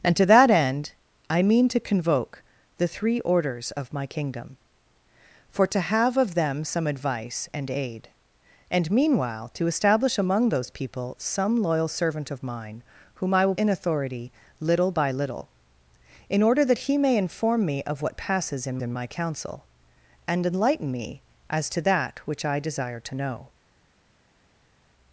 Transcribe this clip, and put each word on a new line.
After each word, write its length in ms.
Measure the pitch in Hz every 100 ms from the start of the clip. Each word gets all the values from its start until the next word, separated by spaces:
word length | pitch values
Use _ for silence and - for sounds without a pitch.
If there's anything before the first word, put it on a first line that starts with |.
And 120 | 185 170
to 80 |
that 260 | 185 226 262
end, 400 | 185 135 139 147 _ _ _ _
I 140 | 170
mean 240 | 196 226 247
to 100 | 240
convoke 640 | - 196 165 139 - - _ _ _ _
the 100 | 175
three 320 | - 220 233
orders 500 | - 180 147 120 -
of 220 | - 131
my 120 | 147
kingdom, 520 | 139 - 143 120 120 135 _ _ _ _ _ _ - - _
for 200 | - 190
to 120 | 202
have 380 | 160 220 240 247
of 180 | 240
them 280 | 170 151 135
some 240 | 156 175 156
advice 600 | 135 139 117 117 - -
and 160 | 147 135
aid, 400 | 135 127 113 - _ _ _ _ _ _
and 200 | 180 160
meanwhile 600 | 214 311 233 123 110 117
to 140 | - 170
establish 500 | - 202 214 254 -
among 320 | 185 196 240
those 220 | 147 123
people 440 | - 131 127 123 -
some 420 | - - 196 240
loyal 260 | 185 160 160
servant 440 | - 165 151 143
of 120 | 135
mine, 400 | 131 120 107 110 - - -
whom 180 | - 185
I 120 | 185
will 100 | 196
in 140 | 190 214
authority 600 | 190 180 151 135 123 120 _ - _
little 300 | 156 170 185
by 200 | 165 143
little, 380 | 131 139 117 - _ _ _ _ _ _ - -
in 140 | 202
order 220 | 214 247
that 140 | 262 240
he 180 | - 285
may 200 | 277 233
inform 480 | 185 - 226 233
me 180 | 180 139
of 200 | - 139
what 140 | 147 -
passes 500 | - 190 - 139 131
in 120 | 127
in 120 | 120
my 140 | 123 123
council, 580 | - 170 147 - - _ _ _ _ _ _ -
and 180 | 175
enlighten 460 | 175 180 226 311 143
me 320 | 127 113 - _ _ _
as 200 | 156 147
to 120 | 175
that 360 | 160 185 127 -
which 180 | - 147
I 160 | 151 143
desire 400 | 151 143 123 120
to 160 | -
know. 340 | 135 139 117 131 _ _ _ _ _ _ _ _ _ _ _ _ _ _ _ _